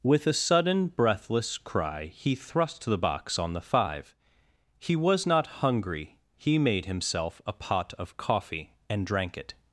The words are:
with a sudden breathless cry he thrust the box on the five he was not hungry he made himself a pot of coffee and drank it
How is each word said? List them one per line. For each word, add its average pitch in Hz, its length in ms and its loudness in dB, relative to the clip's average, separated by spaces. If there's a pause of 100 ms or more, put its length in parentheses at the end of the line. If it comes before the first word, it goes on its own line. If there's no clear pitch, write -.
with 147 220 4
a 151 80 2
sudden 180 540 2
breathless 113 720 0
cry 78 480 -4
he 131 260 -4
thrust - 520 -4
the 110 120 0
box 87 420 -2
on 85 160 -2
the 85 80 -4
five 80 540 -2 (640)
he - 160 0
was 180 320 2
not 165 320 2
hungry 95 600 -2 (180)
he 151 200 2
made 113 280 2
himself 90 600 -4
a 104 60 -4
pot - 440 -4
of - 220 -10
coffee 92 600 -4 (120)
and 101 160 -2
drank 92 320 -2
it - 180 -14 (180)